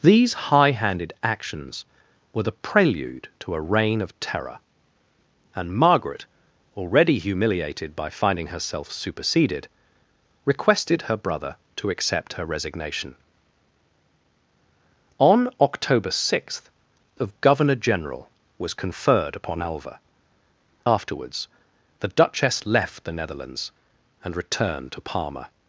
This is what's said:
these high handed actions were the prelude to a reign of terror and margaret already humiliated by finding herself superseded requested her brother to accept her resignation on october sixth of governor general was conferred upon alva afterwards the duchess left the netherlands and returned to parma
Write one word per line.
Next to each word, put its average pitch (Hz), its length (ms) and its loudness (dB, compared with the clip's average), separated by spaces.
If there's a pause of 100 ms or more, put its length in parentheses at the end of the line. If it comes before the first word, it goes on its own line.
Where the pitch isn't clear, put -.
these 226 300 8
high 143 380 4
handed 98 500 -2
actions 80 640 -6 (480)
were 110 100 -2
the 110 80 0
prelude 76 760 0 (140)
to - 120 -6
a 80 80 -2
reign 107 400 2
of - 180 -8
terror 65 380 -8 (960)
and 87 160 -6
margaret 120 540 2 (500)
already 117 440 4
humiliated 87 760 -2
by 78 140 -6
finding 90 380 0
herself 80 440 -8
superseded - 760 -2 (760)
requested 175 600 2
her 110 140 0
brother 80 380 -4 (200)
to 101 160 -2
accept - 420 -2
her 85 120 -6
resignation 76 680 -6 (2000)
on 220 300 6 (100)
october 135 500 2
sixth - 640 -4 (420)
of - 260 -8
governor 143 360 4
general 82 540 -2 (280)
was 87 160 -4
conferred 90 600 0
upon 85 280 -6
alva 76 380 -8 (840)
afterwards 73 640 -2 (540)
the 98 120 -4
duchess - 540 2
left - 380 0
the 82 80 -6
netherlands 71 580 -8 (520)
and 87 120 -8
returned 80 560 -4
to - 100 -12
parma 71 480 -6 (200)